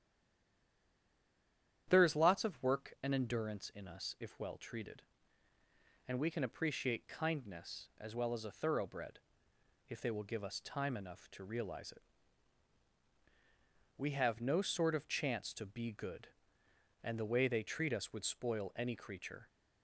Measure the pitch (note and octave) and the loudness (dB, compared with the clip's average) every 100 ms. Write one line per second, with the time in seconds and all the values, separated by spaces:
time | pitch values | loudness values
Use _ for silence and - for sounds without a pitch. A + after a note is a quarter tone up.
0 | _ _ _ _ _ _ _ _ _ _ | _ _ _ _ _ _ _ _ _ _
1 | _ _ _ _ _ _ _ _ - F#3 | _ _ _ _ _ _ _ _ 6 8
2 | E3+ D3+ E3 G3 G#3+ E3 B2+ C3+ - - | 8 8 6 6 -2 0 2 2 -2 -6
3 | C#3 C#3 A#2+ A#2 G#2+ G#2 - G#2+ F#2+ G2 | 0 2 2 0 0 -4 -6 -8 -10 -8
4 | - - A2 - G2+ - - A#2 G2+ - | -8 -6 -10 -4 -6 -4 -6 -6 -6 -12
5 | _ _ _ _ _ _ _ _ _ _ | _ _ _ _ _ _ _ _ _ _
6 | - B2+ D#3+ D#3+ B2+ - D#3+ - C3 A#2 | -4 0 0 2 0 0 0 2 0 0
7 | - - D#3+ D#3 A#2 E2+ - - - - | -4 -2 0 0 -4 -10 -8 -12 -14 -10
8 | A2 A2+ A#2+ A#2 G#2+ - D#3+ C#3 G2 F2 | -6 0 0 0 -4 -2 2 2 0 -4
9 | D#2+ - _ _ _ _ _ _ _ B2 | -8 -10 _ _ _ _ _ _ _ -4
10 | B2 G#2+ G#2 A2+ G2+ - - C#3+ C#3 A#2 | -2 -2 -2 -4 -4 -6 -6 -2 0 -2
11 | F#2 F2 - - F#2+ A#2 G2+ D2+ - - | -6 -10 -14 -12 -4 -2 -2 -4 -8 -14
12 | _ _ _ _ _ _ _ _ _ _ | _ _ _ _ _ _ _ _ _ _
13 | _ _ - _ _ _ _ _ _ - | _ _ -20 _ _ _ _ _ _ -4
14 | D3 C#3 B2 A2 A#2+ E3+ G3 - E3 D#3 | -2 4 2 4 2 2 2 2 2 0
15 | - - C#3+ A#2 - - G2 A#2 A#2 G#2+ | -2 0 0 0 -4 -8 -8 -4 -4 -2
16 | G2 E2 - _ _ _ _ _ _ _ | -6 -6 -12 _ _ _ _ _ _ _
17 | - A2+ G#2+ B2 C3 A#2 G#2+ - D#3+ A2 | -4 -2 2 4 6 2 0 -2 0 0
18 | - A2 - - B2 A2 G2 - A#2+ A#2 | -2 -4 -4 -2 -2 0 -2 -2 -2 -2
19 | - F#2+ - F#2+ A2 _ _ _ | -8 -8 -8 -10 -14 _ _ _